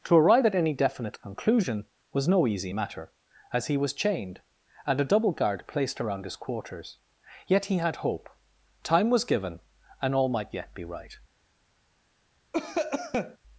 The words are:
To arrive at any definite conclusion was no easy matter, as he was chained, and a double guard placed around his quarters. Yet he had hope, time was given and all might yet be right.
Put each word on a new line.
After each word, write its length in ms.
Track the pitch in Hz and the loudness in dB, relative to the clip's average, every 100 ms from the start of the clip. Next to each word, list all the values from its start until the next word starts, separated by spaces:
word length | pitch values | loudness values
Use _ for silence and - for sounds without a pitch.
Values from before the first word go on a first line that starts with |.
To 100 | - | 6
arrive 320 | 170 160 247 | 6 8 6
at 100 | 226 | 4
any 180 | 190 160 | 2 0
definite 480 | 139 135 - 110 - | 2 0 0 -8 -8
conclusion 640 | 98 98 - 240 180 107 - _ _ | -14 -2 2 2 2 -2 -6 _ _
was 160 | 139 139 | -2 2
no 180 | 190 131 | 4 4
easy 260 | 101 87 | 0 -2
matter, 420 | 101 104 - 80 _ _ - _ | -4 -6 -8 -14 _ _ -20 _
as 140 | 123 - | -4 0
he 100 | 139 | -2
was 160 | 139 | -2
chained, 480 | - 208 165 92 92 _ _ _ - - | 0 -2 -2 -6 -12 _ _ _ -10 -4
and 140 | 135 | -2
a 60 | 139 | 2
double 260 | 214 226 | 2 2
guard 340 | - 110 98 - | 0 -2 -2 -6
placed 360 | 143 131 - | -2 -2 -2
around 220 | 117 98 | -4 -4
his 120 | 95 - | -8 -10
quarters. 640 | - 117 - 87 - - _ _ - - - | -6 -6 -8 -12 -14 -20 _ _ -20 -20 0
Yet 200 | 196 - | 0 2
he 120 | 185 | 0
had 180 | 165 - | 0 -2
hope, 320 | 135 85 - _ _ _ _ _ | -4 -4 -10 _ _ _ _ _
time 240 | - 170 220 | 0 2 4
was 160 | 240 | 2
given 360 | - 120 92 82 _ _ _ - | 2 0 0 -8 _ _ _ -6
and 120 | 135 | -2
all 140 | 135 131 | 2 2
might 240 | 117 107 | 0 -4
yet 220 | 113 - | -8 -8
be 100 | - | -12
right. 340 | 85 82 - - _ _ _ _ _ _ _ _ _ _ _ _ _ 330 - 339 - - 679 240 - - - | -10 -10 -12 -20 _ _ _ _ _ _ _ _ _ _ _ _ _ -6 -4 -4 -4 -6 -4 -6 -6 -14 -20